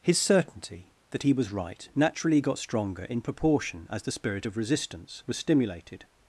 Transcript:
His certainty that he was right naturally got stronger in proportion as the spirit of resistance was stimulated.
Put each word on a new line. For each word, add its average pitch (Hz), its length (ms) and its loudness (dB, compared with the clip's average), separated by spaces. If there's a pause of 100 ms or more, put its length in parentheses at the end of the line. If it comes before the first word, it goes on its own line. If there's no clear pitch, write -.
His 175 140 4
certainty - 760 0 (160)
that - 120 -4
he 139 100 6
was 123 180 2
right 95 420 -6
naturally 156 460 2
got 139 180 0
stronger 98 460 -4
in 120 180 -4
proportion 135 680 0
as 107 120 -6
the 131 100 -4
spirit 101 340 -4
of 107 140 -6
resistance 113 680 -4
was 123 120 -4
stimulated. 104 680 0 (240)